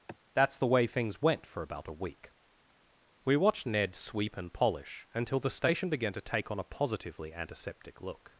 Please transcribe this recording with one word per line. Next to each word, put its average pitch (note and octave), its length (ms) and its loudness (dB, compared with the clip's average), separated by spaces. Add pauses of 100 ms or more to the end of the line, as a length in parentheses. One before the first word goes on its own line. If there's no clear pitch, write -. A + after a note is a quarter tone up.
(320)
That's C3+ 240 4
the C3 100 2
way B2 200 6
things A2+ 340 -2
went D3 240 4
for - 180 -8
about D2+ 240 -8
a E2 60 -10
week. D#2+ 380 -6 (920)
We C#3 120 4
watched F#3+ 300 2
Ned G#2 280 2
sweep - 420 -4
and F2+ 160 -8
polish F2+ 600 0
until C3 260 0
the B2 120 0
station E3+ 380 0
began A2+ 240 0
to G2 80 -6
take - 300 -4
on G#2 80 -2
a G2 40 -4
positively E2+ 720 -4
antiseptic - 680 -10
look. F#2 280 -10 (100)